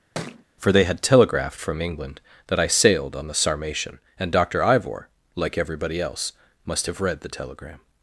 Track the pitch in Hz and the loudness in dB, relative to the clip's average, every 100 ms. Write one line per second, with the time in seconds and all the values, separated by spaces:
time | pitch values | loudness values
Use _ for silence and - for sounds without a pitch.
0 | _ - - - _ _ 98 98 90 90 | _ -12 -12 -18 _ _ 4 4 4 0
1 | - 131 104 71 69 - - 78 85 76 | 6 6 6 2 -6 -8 -8 -4 -6 -6
2 | - 69 _ - - 87 82 - 110 87 | -10 -14 _ -20 -2 0 2 6 6 4
3 | 69 69 76 - - 76 78 76 - 76 | -2 -8 -8 -2 -2 -2 -6 -8 -10 -14
4 | _ _ 92 90 87 87 90 127 85 50 | _ _ 0 2 2 0 2 2 0 -12
5 | - _ _ - 82 - 82 78 82 82 | -14 _ _ -4 -2 -2 -4 -4 -4 -4
6 | 82 - - _ _ _ - 80 - 87 | -4 -6 -10 _ _ _ -6 -4 -4 -2
7 | 95 78 - - 65 - 76 76 _ _ | -4 -4 -10 -10 -12 -12 -16 -18 _ _